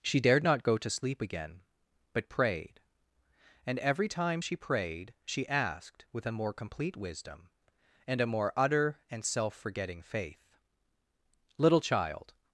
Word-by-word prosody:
She 140 - +3
dared 130 +3 +7
not 155 -7 +5
go 115 -2 +4
to 115 - -5
sleep 130 +5 -2
again, 85 -4 -7 0.5
but - - -2
prayed. - - 0 0.9
And 125 0 -2
every 140 +11 +2
time 175 -4 -1
she 175 +1 -3
prayed, 95 - -3
she - - -2
asked - - -2
with 115 0 -7
a 115 - -1
more 110 -1 -3
complete 145 - -6
wisdom, 90 -1 -10 0.6
and 130 -1 0
a 120 - +4
more 110 -3 0
utter 150 +2 +3
and 110 -2 -9
self 110 -2 0
forgetting 95 -5 -7
faith. - - -7 1.1
Little 165 +2 +7
child! - - -1
120 Hz, 150 wpm, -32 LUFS, 105-150 Hz, 1.1 s, dared